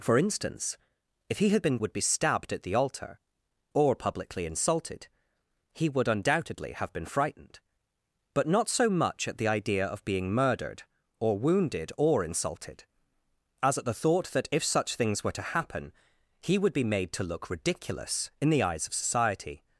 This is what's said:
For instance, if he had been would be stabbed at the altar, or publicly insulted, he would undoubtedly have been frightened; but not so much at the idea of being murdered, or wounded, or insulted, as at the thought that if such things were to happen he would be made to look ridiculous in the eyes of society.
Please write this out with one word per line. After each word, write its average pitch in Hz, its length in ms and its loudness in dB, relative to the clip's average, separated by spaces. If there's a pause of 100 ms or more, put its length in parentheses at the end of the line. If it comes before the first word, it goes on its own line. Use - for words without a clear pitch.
For 117 160 4
instance, - 600 -2 (520)
if - 80 -2
he 208 120 4
had 202 120 2
been 131 180 0
would 107 140 -2
be - 200 -2
stabbed 143 420 0
at 95 80 -6
the 90 140 -4
altar, - 440 -2 (540)
or 139 220 4
publicly 92 500 -4
insulted, 156 640 -2 (680)
he 160 160 0
would 131 180 2
undoubtedly 110 680 0
have 92 200 -6
been 82 140 -6
frightened; - 520 -4 (760)
but 139 120 2
not 196 220 2
so 247 180 4
much 165 400 2
at - 120 -8
the 110 80 2
idea 104 360 2
of 98 220 -6
being 95 260 0
murdered, 110 520 0 (360)
or 107 200 2
wounded, 135 580 0
or 143 260 4
insulted, - 600 -6 (800)
as 135 160 2
at 131 60 -10
the 120 120 -2
thought 165 300 2
that - 240 0
if 143 120 2
such - 320 0
things 107 280 0
were 101 120 -2
to - 200 -8
happen 78 360 -4 (480)
he 190 200 2
would 190 140 2
be 139 100 2
made 101 280 0
to - 120 -6
look 85 260 -6
ridiculous - 800 -4 (100)
in 151 120 4
the 147 100 4
eyes 85 240 0
of - 80 -10
society. 101 680 -2 (160)